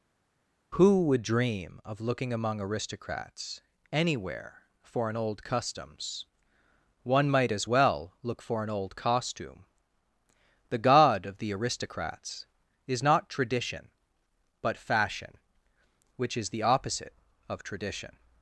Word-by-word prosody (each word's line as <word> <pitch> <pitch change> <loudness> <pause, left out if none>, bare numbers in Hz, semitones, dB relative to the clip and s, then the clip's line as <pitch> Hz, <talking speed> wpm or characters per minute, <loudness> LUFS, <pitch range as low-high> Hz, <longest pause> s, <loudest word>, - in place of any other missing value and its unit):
Who 190 0 +8
would 130 -5 +3
dream 110 -5 -1
of 110 0 -11
looking 120 +2 -3
among 110 -2 -2
aristocrats 100 +2 -7 0.3
anywhere 145 - -2 0.2
for 120 -2 -3
an 110 - -4
old 110 -3 -4
customs? - - -5 0.8
One 135 +3 +4
might 130 -4 +4
as 105 0 -2
well 120 -7 +3
look 120 -2 -6
for 115 -2 -3
an 110 - -6
old 95 -3 -5
costume! 120 +1 -2 1.0
The 125 - -2
god 130 - +8
of 100 0 -11
the 105 -2 -4
aristocrats 120 +5 -5 0.4
is 130 -1 -2
not 150 +2 +4
tradition, 125 -3 -2 0.7
but - - -1
fashion, - - -1 0.8
which 125 -1 -3
is 110 -6 -3
the - - -5
opposite - - +1 0.3
of - - -8
tradition. - - -8
120 Hz, 120 wpm, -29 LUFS, 110-130 Hz, 1.0 s, Who